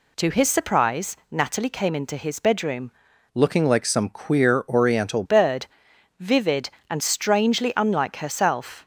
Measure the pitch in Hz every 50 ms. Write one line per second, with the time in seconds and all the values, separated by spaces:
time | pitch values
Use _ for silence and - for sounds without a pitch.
0 | _ _ _ - - 165 - 220 269 - - 339 - - 196 151 120 113 120 156
1 | 196 - - _ _ _ 156 160 147 - - - 220 262 - - 208 180 160 147
2 | 139 - 151 139 - 156 143 - - 214 233 190 175 156 131 123 131 123 _ _
3 | _ _ _ _ _ _ _ 123 139 - - 175 160 139 120 117 - - - 123
4 | 104 98 _ - - - 151 143 131 123 123 131 - - 117 120 120 120 117 113
5 | 104 101 - 113 95 - 214 214 190 143 127 131 - _ _ _ _ _ _ _
6 | _ _ _ _ 185 185 262 277 214 170 143 139 131 - _ _ _ _ 170 151
7 | - - - - - 208 208 208 214 226 233 - 247 226 - - 214 214 196 151
8 | 135 - - - 156 143 - - 202 175 139 120 - - - - -